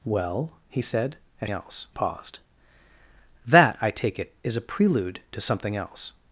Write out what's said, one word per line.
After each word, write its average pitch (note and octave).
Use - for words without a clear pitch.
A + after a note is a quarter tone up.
"Well?" G#2
he C3
said, B2
as G#2
else -
paused. -
"That, C#3+
I A2
take -
it, -
is A2+
a A#2
prelude B2
to -
something G#2
else." -